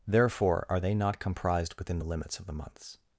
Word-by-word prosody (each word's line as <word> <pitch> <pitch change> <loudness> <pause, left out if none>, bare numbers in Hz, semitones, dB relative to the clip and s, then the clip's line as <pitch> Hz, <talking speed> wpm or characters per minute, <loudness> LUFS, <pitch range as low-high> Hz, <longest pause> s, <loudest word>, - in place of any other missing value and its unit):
Therefore 105 -5 +4
are 95 0 +2
they 95 +3 0
not 100 -1 +1
comprised 90 -3 -1
within 90 -3 -4
the 80 - -4
limits 80 -1 -5
of - - -15
the - - -9
months. 75 -1 -12
90 Hz, 210 wpm, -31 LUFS, 85-100 Hz, -, Therefore